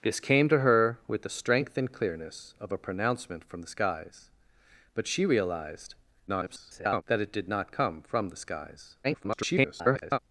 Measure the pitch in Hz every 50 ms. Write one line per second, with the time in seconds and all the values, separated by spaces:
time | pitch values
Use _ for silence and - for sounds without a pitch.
0 | - 113 - - - - 135 139 147 147 156 143 131 131 117 113 113 113 120 -
1 | _ - 113 104 - - - - - - 120 127 147 - - 135 131 127 - -
2 | 117 95 82 80 80 80 - - - - - _ 107 92 98 92 - - 92 95
3 | 107 120 123 120 - - 87 80 - _ - 87 85 - - - 107 95 85 78
4 | 80 - - - - _ _ _ _ _ _ _ _ _ - - _ _ _ 117
5 | - - - - 190 190 135 107 95 90 87 82 78 76 80 - - - - _
6 | _ _ _ _ _ - 101 95 85 - - - - - - - - 104 101 95
7 | - - 117 107 104 95 - 107 92 92 107 101 92 - - - 139 104 80 78
8 | - _ - 117 107 90 80 - - - 87 76 73 - - - - - - _
9 | - 139 156 - - 104 110 - - - 175 175 131 - - - 85 - 135 -
10 | - - 143 123 _ _